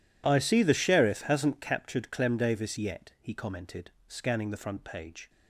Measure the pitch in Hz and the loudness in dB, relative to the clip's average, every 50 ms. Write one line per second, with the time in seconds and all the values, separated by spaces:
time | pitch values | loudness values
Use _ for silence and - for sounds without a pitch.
0 | _ _ _ _ - 143 143 139 139 - 220 233 220 160 127 - - - 185 170 | _ _ _ _ 2 4 4 4 4 4 4 4 6 6 4 4 4 4 6 6
1 | 123 104 98 - - - 147 139 135 147 - - - - 135 - - - - 131 | 6 4 2 -2 0 -2 0 2 2 0 0 -2 -4 -4 -4 -4 -4 -6 -6 -6
2 | 110 _ - - 127 123 120 110 120 117 113 101 110 104 - - 104 101 82 - | -6 _ -4 -2 0 0 2 2 0 0 0 -2 -4 -6 -4 -4 -4 -6 -6 -8
3 | - - _ _ _ - 107 - - 107 95 90 90 - - 90 87 - _ _ | -14 -20 _ _ _ -10 -10 -8 -8 -8 -8 -8 -10 -12 -12 -14 -14 -14 _ _
4 | _ _ - - - 131 120 110 107 104 104 - - 107 101 95 - - - 87 | _ _ -16 -6 -4 -2 -2 -2 -2 -6 -6 -6 -8 -8 -8 -8 -12 -12 -12 -12
5 | 80 82 82 - - _ _ _ _ | -12 -12 -16 -18 -20 _ _ _ _